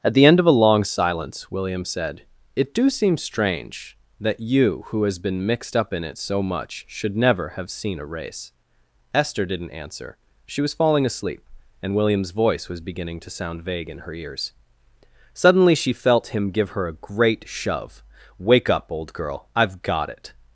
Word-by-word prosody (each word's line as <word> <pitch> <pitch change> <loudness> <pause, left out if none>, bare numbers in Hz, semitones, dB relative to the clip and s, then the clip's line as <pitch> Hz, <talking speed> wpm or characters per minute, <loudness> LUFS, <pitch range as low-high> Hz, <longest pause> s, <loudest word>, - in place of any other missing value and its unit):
At - - +1
the 135 +1 +10
end 165 +5 +10
of 175 - +3
a - - +10
long 110 -5 +6
silence 85 -3 -3
William 95 -1 -4
said - - -5 0.3
"It 135 +1 -1
do 250 +5 +4
seem 205 -10 +2
strange 100 - -4 0.2
that 110 0 -2
you 130 +4 +2
who 110 -1 -2
has 100 -3 -1
been 95 0 -3
mixed 120 +3 -3
up 110 -4 0
in 85 -3 -3
it 80 -4 -9
so 100 +5 -2
much 95 -3 -6
should 105 -2 -5
never 125 +2 +3
have 95 -2 -10
seen 100 -6 -6
a 75 - -9
race." 80 +2 -10 0.6
Esther 145 -7 +1
didn't 90 -2 -6
answer. - - -12 0.3
She - - -7
was 145 +1 0
falling 150 -3 +3
asleep, 120 - -5 0.4
and 95 +1 -3
William's 105 -3 +1
voice 110 +4 0
was 90 -1 -9
beginning 85 -1 -8
to 85 - -17
sound 85 -3 -8
vague 85 -2 -6
in - - -13
her 85 0 -12
ears. 80 0 -7 0.8
Suddenly 180 -1 +7
she 130 -3 0
felt 120 0 +2
him 100 -3 -1
give 100 0 -1
her 95 -3 -3
a 80 -1 -10
great 110 +5 +1
shove. 65 - -6 0.4
"Wake 120 +5 +5
up, - - -1
old 80 0 -7
girl, - - -8
I've 100 -6 +1
got - - -1
it. - - -15
100 Hz, 185 wpm, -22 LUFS, 90-125 Hz, 0.8 s, the